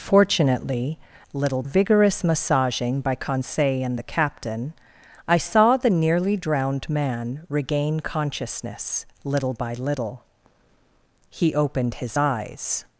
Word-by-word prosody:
Fortunately, 145 -7 +3 0.4
little 140 -2 -1
vigorous 195 +6 +4
massaging 130 -5 +1
by 135 -1 0
Conseil 130 0 -1
and 125 -1 -2
the 120 - -7
captain, 140 -3 -3 0.5
I 170 0 +6
saw 225 +8 +5
the 245 -3 +2
nearly 175 +4 +2
drowned 140 -6 -2
man 135 -2 -3
regain 150 +2 -1
consciousness 145 -6 -4 0.2
little 140 -2 -1
by 120 +1 -5
little. 125 -2 -4 1.1
He 165 -2 0
opened 135 -5 0
his 125 +5 -6
eyes. 145 -7 -1
140 Hz, 110 wpm, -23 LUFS, 130-160 Hz, 1.1 s, I